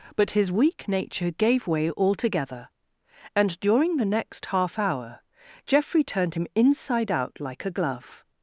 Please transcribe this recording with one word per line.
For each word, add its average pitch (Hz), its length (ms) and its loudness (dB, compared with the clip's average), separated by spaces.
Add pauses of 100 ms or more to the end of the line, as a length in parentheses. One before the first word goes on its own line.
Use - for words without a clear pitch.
(140)
But 208 160 2
his 196 200 2
weak 247 360 2
nature 185 440 -2
gave 240 360 0
way 160 240 0
altogether. 170 760 -2 (680)
And 202 240 2
during 285 380 2
the 214 120 0
next - 380 -6
half 185 320 -2
hour 135 420 -4 (460)
Geoffrey 294 360 2
turned 180 320 -2
him 170 220 -2
inside 233 560 2
out 135 300 -2
like 131 240 -10
a 196 60 -4
glove. 139 540 -6 (180)